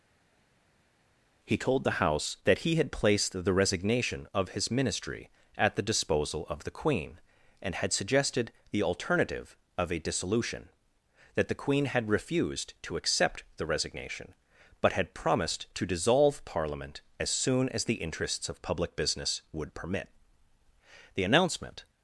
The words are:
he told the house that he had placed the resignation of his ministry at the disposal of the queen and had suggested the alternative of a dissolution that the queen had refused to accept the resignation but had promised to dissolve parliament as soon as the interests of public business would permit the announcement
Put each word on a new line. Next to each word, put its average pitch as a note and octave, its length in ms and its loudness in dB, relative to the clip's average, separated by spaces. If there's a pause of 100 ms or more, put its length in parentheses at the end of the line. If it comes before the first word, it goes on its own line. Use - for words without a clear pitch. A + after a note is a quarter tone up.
(1400)
he G#2+ 140 2
told C3 260 2
the - 180 2
house D2+ 420 2
that G2 160 6
he E3 160 2
had D3+ 160 2
placed G#2 520 2
the F#2+ 80 4
resignation F#2+ 800 2
of F#2+ 180 0
his - 200 -4
ministry A#2 600 -2 (260)
at G#2 200 2
the A2+ 60 0
disposal D#2 680 0
of D2+ 160 -8
the - 60 -6
queen E2+ 500 -4 (400)
and F#2+ 140 -4
had - 180 -2
suggested B2+ 600 0 (180)
the G#2 120 0
alternative F2+ 760 0 (200)
of F2 140 0
a E2+ 80 0
dissolution F2+ 680 -2 (680)
that G2+ 140 2
the A2 60 -2
queen C#3+ 320 0
had A#2+ 220 0
refused G#2 760 0
to - 140 -8
accept - 480 0 (120)
the E2 100 -2
resignation - 680 -4 (460)
but - 120 4
had F#2 220 -2
promised A#2+ 600 0
to - 120 -2
dissolve B2+ 600 4
parliament D2 560 -4 (180)
as D#2+ 100 -2
soon C3 400 2
as - 140 -2
the - 180 0
interests - 480 -4
of - 120 -12
public E2+ 340 -2
business - 460 -2 (120)
would D2+ 200 -6
permit F2 360 -6 (1040)
the F#2+ 100 0
announcement C3 600 0 (200)